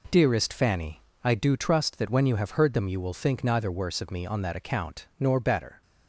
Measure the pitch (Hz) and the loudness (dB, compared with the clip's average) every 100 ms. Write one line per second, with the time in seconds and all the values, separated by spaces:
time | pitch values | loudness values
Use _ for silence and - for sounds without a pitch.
0 | - 180 143 113 - - 123 92 78 78 | 4 4 6 4 -2 0 0 0 -4 -12
1 | _ _ 123 117 143 135 - 160 - - | _ _ -2 2 2 0 2 0 0 -4
2 | 104 127 135 110 104 - 151 120 98 92 | 0 2 2 2 -2 2 2 2 -2 -2
3 | 92 87 143 131 123 117 107 87 90 - | -4 -2 -2 0 0 0 -2 -4 -4 -4
4 | 90 90 87 107 90 80 - 120 80 - | -6 -6 -4 -4 -4 -6 -4 -4 -4 -10
5 | - _ 135 131 120 101 - - _ _ | -20 _ 0 0 0 -2 -2 -20 _ _